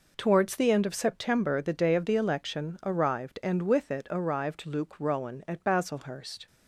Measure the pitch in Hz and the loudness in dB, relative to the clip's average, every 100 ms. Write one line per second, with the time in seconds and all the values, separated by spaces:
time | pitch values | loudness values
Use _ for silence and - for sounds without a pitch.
0 | _ - 226 190 196 - 254 208 196 - | _ -4 4 6 4 2 4 4 2 0
1 | - - - 240 165 139 147 160 170 170 | -2 -2 -2 0 2 0 -2 0 2 2
2 | 175 220 214 143 - 151 156 180 190 180 | 2 0 2 -2 -4 -6 -6 -6 -4 0
3 | 147 123 131 - 185 180 180 269 - 135 | 2 0 -6 -6 -2 0 2 2 2 -6
4 | - 180 170 139 143 151 160 147 151 - | -4 -4 -2 -2 -4 -6 -6 -4 -6 -4
5 | 147 139 123 131 - 170 - 185 175 143 | -2 -2 -4 -10 -10 -4 0 0 0 -8
6 | 131 127 - - - _ | -10 -12 -12 -16 -18 _